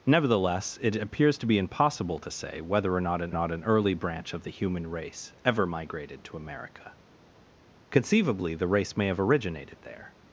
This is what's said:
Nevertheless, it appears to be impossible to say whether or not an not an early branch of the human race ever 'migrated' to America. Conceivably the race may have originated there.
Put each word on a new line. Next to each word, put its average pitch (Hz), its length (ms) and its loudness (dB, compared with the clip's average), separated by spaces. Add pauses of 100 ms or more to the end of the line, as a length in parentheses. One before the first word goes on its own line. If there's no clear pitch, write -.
Nevertheless, 113 760 4
it 107 140 0
appears 139 420 2
to - 80 -6
be 110 140 6
impossible 92 600 0
to - 120 -10
say - 280 -10
whether 92 340 0
or 90 80 2
not 87 200 0
an 85 140 -4
not 85 200 0
an 82 140 -6
early 107 300 4
branch 87 380 -6
of 85 120 -8
the - 80 -8
human 90 360 -4
race 82 460 -10 (100)
ever 107 220 2
'migrated' 80 600 -8
to - 120 -14
America. 80 560 -14 (960)
Conceivably 120 640 2
the 85 140 -2
race 98 280 2
may 104 120 2
have 92 120 0
originated 98 600 0
there. - 360 -18 (160)